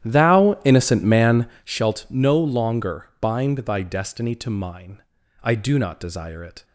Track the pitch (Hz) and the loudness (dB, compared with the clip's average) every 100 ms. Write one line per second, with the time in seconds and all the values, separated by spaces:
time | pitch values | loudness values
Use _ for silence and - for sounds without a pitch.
0 | 113 139 160 185 202 196 139 131 - 117 | 2 2 6 6 4 2 4 4 4 0
1 | 95 113 117 117 117 - - - 110 107 | 4 4 4 2 0 -10 -12 -2 -2 -4
2 | - 131 135 151 156 120 113 117 98 78 | -8 -2 2 2 0 -2 -2 -2 -4 -8
3 | - _ 110 117 139 139 110 101 92 95 | -14 _ -4 -2 -2 -4 -4 -6 -4 -8
4 | 98 - 117 117 123 101 90 87 90 98 | -8 -6 -6 -6 -6 -6 -6 -12 -20 -20
5 | _ _ _ _ - 113 117 143 98 78 | _ _ _ _ -4 -2 0 -2 -2 -6
6 | 87 85 82 82 85 - _ | -12 -10 -12 -14 -16 -20 _